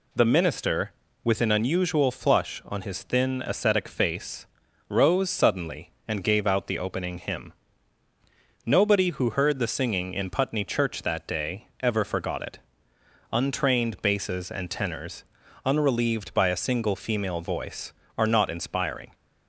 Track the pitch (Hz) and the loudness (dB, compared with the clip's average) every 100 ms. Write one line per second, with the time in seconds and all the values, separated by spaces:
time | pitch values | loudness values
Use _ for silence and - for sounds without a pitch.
0 | _ 117 117 143 185 - 98 82 107 _ | _ 2 6 6 4 0 -2 0 -2 _
1 | _ _ 117 113 113 107 120 170 180 156 | _ _ 0 2 4 2 2 0 0 2
2 | 135 - 143 110 - - - 104 98 90 | 2 2 4 4 2 -10 -6 -6 -4 -8
3 | - 123 131 131 - - 113 107 - - | -2 0 0 -2 -4 0 2 2 -2 -2
4 | 92 85 - - - _ _ _ _ 104 | -2 -2 -10 -14 -16 _ _ _ _ 4
5 | 143 180 190 - 123 92 82 71 - _ | 4 4 -2 2 2 2 -6 -8 -14 _
6 | - 107 92 107 101 98 - 98 95 95 | -6 -2 2 2 2 0 -2 -6 -4 -4
7 | 90 90 - 87 - - _ _ _ _ | -6 -6 -6 -8 -10 -20 _ _ _ _
8 | _ _ _ _ _ _ 117 151 208 202 | _ _ _ _ _ _ 2 4 6 4
9 | 185 143 131 135 147 139 117 - 127 95 | 2 0 -2 2 0 0 -2 0 0 0
10 | 92 90 95 - 135 107 101 - 139 - | -4 -4 -4 -2 -2 -2 -4 -2 -2 -2
11 | 90 80 - 78 76 98 - _ 123 110 | -4 -6 -4 -6 -4 -8 -14 _ 0 0
12 | 101 95 87 73 - - _ _ _ _ | 0 -2 -2 -6 -8 -12 _ _ _ _
13 | _ _ _ 117 135 - 135 123 117 107 | _ _ _ -2 0 0 0 2 -2 -2
14 | 101 101 - 92 90 92 90 - 98 76 | -2 0 -2 -6 -4 -6 -6 -4 -4 -4
15 | 82 - _ _ - - 135 147 147 120 | -10 -12 _ _ -20 -6 0 2 2 2
16 | 117 113 - - 92 90 - 123 110 98 | 0 0 0 2 2 2 -2 0 0 -2
17 | - 104 98 85 87 85 67 - - _ | -2 -2 -2 -4 -2 -4 -4 -10 -14 _
18 | _ - 110 113 98 85 - 95 85 58 | _ -2 2 4 2 -4 -4 -2 -2 -4
19 | - _ _ _ | -14 _ _ _